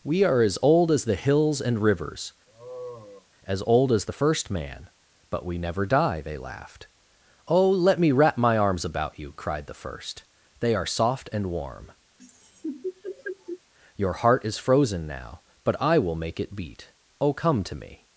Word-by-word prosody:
We 170 +8 +2
are 130 -11 +3
as 105 -5 +3
old 170 +2 +6
as 150 -5 +2
the 110 -3 0
hills 145 +4 +2
and 120 -3 -1
rivers, 105 -4 -1 1.1
as 95 +1 -4
old 120 +4 +4
as 100 -5 +2
the - - -6
first 155 0 0
man; 75 -9 -8 0.4
but - - -6
we 90 -1 -6
never 85 +3 -4
die,' 100 - +1
they 75 -1 -10
laughed. 65 -1 -15 0.6
"'Oh, 185 +4 +5
let 190 -1 +4
me 165 -4 +4
wrap 145 +1 +4
my 120 -1 +4
arms 100 -5 +1
about - - -5
you!; 75 -2 -13
cried 75 0 -7
the - - -14
first; - - -11 0.4
'they 115 -1 +1
are 95 - -3
soft 120 +4 0
and 100 -4 -4
warm. 70 -7 -9 2.1
Your - - -2
heart 120 -2 +3
is 110 -2 -3
frozen 125 - +2
now, 65 -4 -13 0.2
but - - -1
I - - +4
will 85 -2 -2
make 80 0 -8
it - - -7
beat. 95 -7 -13 0.3
Oh, 145 +1 +2
come 155 - 0
to - - -10
me! - - -17
110 Hz, 170 wpm, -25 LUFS, 85-140 Hz, 2.1 s, old